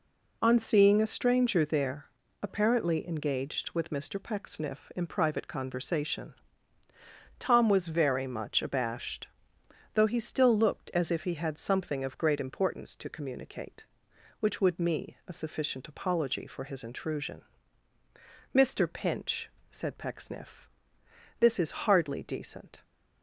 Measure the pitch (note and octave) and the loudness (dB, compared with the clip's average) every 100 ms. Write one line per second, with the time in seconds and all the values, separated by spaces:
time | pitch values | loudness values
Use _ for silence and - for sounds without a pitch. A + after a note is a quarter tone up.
0 | _ _ _ _ A3+ A#3+ - G#3 G3+ G#3 | _ _ _ _ 4 4 6 8 8 6
1 | A3 - B3 B3+ B3 F3 D3+ D3+ C3+ D3 | 2 2 2 4 4 2 2 2 0 -4
2 | - _ _ _ - - G#3+ A#3+ E3+ D#3+ | -14 _ _ _ -8 0 2 2 0 -2
3 | - D#3+ D3 C3+ C#3 - - E3+ D#3 C#3+ | -2 -2 0 -2 -2 -6 -4 -4 -4 -6
4 | - G3 - G3+ - - D3+ - - - | -6 -10 -6 -8 -6 -6 -6 -6 -10 -6
5 | F3 - D#3 C#3+ - D3 C3 C3 - D#3+ | -4 0 0 -2 -6 -6 -6 -6 -4 -4
6 | D3+ - A2+ - _ _ _ _ _ _ | -2 -6 -10 -16 _ _ _ _ _ _
7 | - - - - - A#3+ A3+ G3 F3 D#3+ | -20 -20 -20 -12 2 4 6 4 2 2
8 | D3 C3 C3 A#2 G#2+ - D3 C3+ A#2 A#2+ | 2 2 -2 -4 -2 -2 -2 -2 -2 -4
9 | - - - _ _ _ _ - _ - | -8 -10 -14 _ _ _ _ -20 _ 2
10 | G#3+ A#3 - - C4 G#3+ G#3+ - - F3 | 2 2 -2 4 4 6 2 0 -4 -2
11 | E3+ E3 F3+ D#3 D#3+ D3+ - F#3+ - C#3 | 0 0 -2 -2 -4 -4 -2 -2 0 -4
12 | C3+ - D#3+ D3 C3 - F#3 - C3 - | -4 0 0 0 -4 0 -2 -2 -12 -10
13 | C#3 - C#3 B2+ C3+ - F2 - - _ | -12 -8 -8 -8 -10 -10 -10 -14 -20 _
14 | _ _ - _ G#3+ - F#3+ E3+ E3+ D#3+ | _ _ -20 _ -4 2 0 2 0 0
15 | - - - - D#3 - D3 C3+ - - | -4 -14 -12 -8 -6 -4 -4 -6 -12 -6
16 | F#3 F3 C3+ - - - C3+ C#3 A#2 B2 | -2 0 -2 -4 -8 -10 -8 -8 -8 -8
17 | D#3+ D3+ C#3+ D#2+ _ _ _ _ _ _ | -6 -4 -6 -12 _ _ _ _ _ _
18 | _ _ - - _ B3+ C4+ - E3+ - | _ _ -20 -20 _ 2 4 2 -2 0
19 | F#3 C3+ - - - _ _ - D#3 - | -2 -2 -4 -6 -10 _ _ -8 -8 -6
20 | C3+ - - - - - - _ _ _ | -8 -8 -12 -12 -12 -20 -20 _ _ _
21 | _ - - _ A#3 A3 D#3+ - - F#3+ | _ -20 -20 _ 4 4 -2 -2 4 4
22 | D#3 - - C3+ - - - - _ _ | 4 -6 -6 -8 -8 -12 -16 -20 _ _
23 | _ _ | _ _